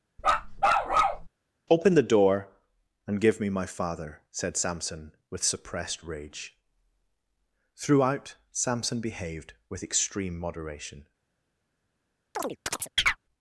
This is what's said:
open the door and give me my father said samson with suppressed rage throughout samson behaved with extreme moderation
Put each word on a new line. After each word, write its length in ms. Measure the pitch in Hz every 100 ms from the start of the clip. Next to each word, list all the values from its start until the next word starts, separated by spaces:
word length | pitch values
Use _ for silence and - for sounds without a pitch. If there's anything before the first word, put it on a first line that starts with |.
| _ - - - - - - 1077 - - 1077 - - _ _ _ _
open 220 | 165 190
the 100 | 165
door 460 | 113 110 98 98 98 _ _ _ _ _ -
and 140 | 104
give 180 | 110 104
me 120 | 101
my 160 | 95 92
father 560 | - 90 85 78 - _
said 260 | - 92 -
samson 560 | 92 85 - 82 78 _ _
with 140 | -
suppressed 600 | - - - 90 87 -
rage 540 | 82 76 76 - - _ _ _ _ _ _ _ _ _ _ _ _ -
throughout 600 | - 143 131 139 - - _
samson 480 | - - 120 107 120
behaved 540 | 113 104 87 80 - - _
with 140 | 95
extreme 560 | 85 - - 104 95 85
moderation 680 | 85 82 78 76 - 73 73 _ _ _ _ _ _ _ _ _ _ _ _ - 254 - - - - - - - _ _